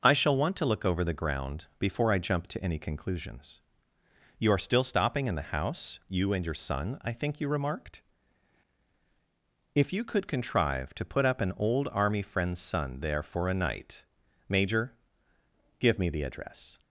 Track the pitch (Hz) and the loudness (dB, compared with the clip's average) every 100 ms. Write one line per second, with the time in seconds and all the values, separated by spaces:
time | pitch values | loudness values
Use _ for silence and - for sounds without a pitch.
0 | 127 143 151 135 156 - 143 107 95 85 | 6 4 4 2 0 0 0 2 2 2
1 | 85 76 78 69 67 73 - _ 98 - | 0 0 -2 -2 -4 -8 -12 _ -4 2
2 | 113 98 - 90 85 - 92 80 - 76 | 2 2 2 -2 -2 -6 -4 -4 -4 -6
3 | - 90 69 57 - - _ _ _ _ | -4 -6 -6 -12 -14 -18 _ _ _ _
4 | _ _ _ _ 110 98 - 120 131 - | _ _ _ _ 4 4 4 2 2 0
5 | 110 143 131 80 78 76 92 175 - - | 0 0 -2 -2 -2 -2 -2 -4 -10 -12
6 | _ 92 98 95 82 76 - 69 87 135 | _ 0 2 2 -2 -4 -2 -2 -2 -4
7 | 117 120 147 147 143 147 143 190 - - | -6 -4 -6 -4 -4 -2 -2 -4 -10 -20
8 | _ _ _ _ _ _ _ _ _ _ | _ _ _ _ _ _ _ _ _ _
9 | _ _ _ _ _ _ _ 143 135 190 | _ _ _ _ _ _ _ 2 2 0
10 | 233 214 - 131 - 104 76 67 65 - | -2 -2 -2 -4 0 2 2 0 -6 -10
11 | - 135 135 127 95 92 107 127 143 - | -4 0 2 2 -2 0 0 0 0 0
12 | 101 104 98 92 90 87 - 87 69 65 | 2 0 -2 -2 0 -2 -2 -2 -2 -4
13 | 78 73 - 87 90 92 85 50 - - | -2 -2 -2 -2 0 0 0 -2 -10 -16
14 | _ _ _ _ _ 98 98 110 123 _ | _ _ _ _ _ 2 4 2 -2 _
15 | _ _ _ _ _ _ _ _ 123 104 | _ _ _ _ _ _ _ _ 4 4
16 | 90 76 69 - - - - - _ | 0 0 -4 -6 -14 -12 -14 -14 _